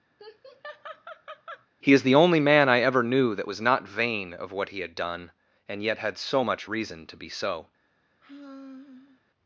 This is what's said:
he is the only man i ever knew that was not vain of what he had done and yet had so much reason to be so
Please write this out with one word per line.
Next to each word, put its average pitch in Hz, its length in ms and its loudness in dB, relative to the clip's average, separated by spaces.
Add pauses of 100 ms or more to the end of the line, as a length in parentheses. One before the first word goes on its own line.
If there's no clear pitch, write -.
(1800)
he 139 120 6
is 123 100 6
the 131 100 4
only 165 260 6
man 143 300 4
i 120 120 6
ever 127 200 4
knew 120 320 2
that 95 160 -4
was 95 140 -8
not 120 260 2
vain 101 460 -4
of 92 180 -10
what 95 180 -2
he 98 120 -8
had 82 140 -8
done 87 360 -6 (340)
and 101 160 -8
yet 107 160 -2
had 107 200 -4
so - 260 0
much 101 300 -2
reason 92 380 -6
to - 100 -20
be 80 100 -14
so 85 400 -6 (1800)